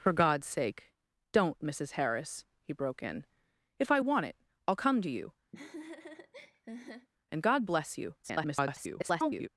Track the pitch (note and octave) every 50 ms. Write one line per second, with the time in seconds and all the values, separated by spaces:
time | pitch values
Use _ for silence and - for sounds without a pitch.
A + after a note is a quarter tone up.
0 | - G3 E3+ E3 E3+ D#3 D3 D3 C#3 - - D#3+ C3 G#2 - - - _ _ _
1 | _ _ _ _ _ _ - A3 F#3+ E3 - _ D#3+ D3 C#3+ - D3 - - -
2 | C#3 A#2+ A2+ A2+ D3+ - - - - _ _ _ _ - D3+ - C#3 C3+ C3 -
3 | - G2+ D#2 - - _ _ _ _ _ _ _ _ _ _ _ C4+ - D4 C#4
4 | C4 C4 C#4+ A#3+ D#3 G2 - _ _ _ _ _ _ - F#3+ - - C4+ C4 A#3
5 | F3+ E3 B2 G2+ - - _ _ _ _ - - D4 D4+ - D#4 D#4 D#4+ E4 D#4+
6 | - D#4+ D#4+ D#4+ - _ - C#5 - - _ _ _ A3+ A3+ A#3+ A#3+ B3+ A3 B3
7 | _ _ _ _ _ _ - D#3+ D#3 A3 C4 C#4+ A3+ F3+ E3+ D#3+ D3+ - - -
8 | - F2 - _ _ - - - D#3 D3 C#3+ - C#3 C#3 C#3+ - - - - -
9 | - - F3 E3 D#4+ D#4 B3 E2+ E3+ - _